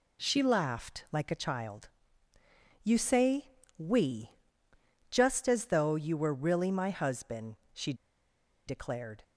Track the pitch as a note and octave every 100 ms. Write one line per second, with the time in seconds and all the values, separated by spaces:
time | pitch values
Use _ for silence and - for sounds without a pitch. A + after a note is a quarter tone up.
0 | _ _ - C#4 C4+ A3 D3 A#2+ - -
1 | - D3+ D3 E3 - B2+ A2 G#2 - _
2 | _ _ _ _ _ _ _ _ G#3 A#3
3 | - B3 B3+ C#4 - _ - - D#3+ B3
4 | C#3+ A2+ A2 _ _ _ _ _ _ _
5 | _ - C4 - - A#3+ - E3 D3+ D#3
6 | D3+ D#3 D3+ C3 D#3 F3 F#3 F#3+ F#3+ F#3+
7 | C#3+ B2+ - A#2 A2 G#2+ _ - - C3
8 | _ _ _ _ _ _ - C3+ - B2
9 | A2+ G#2+ -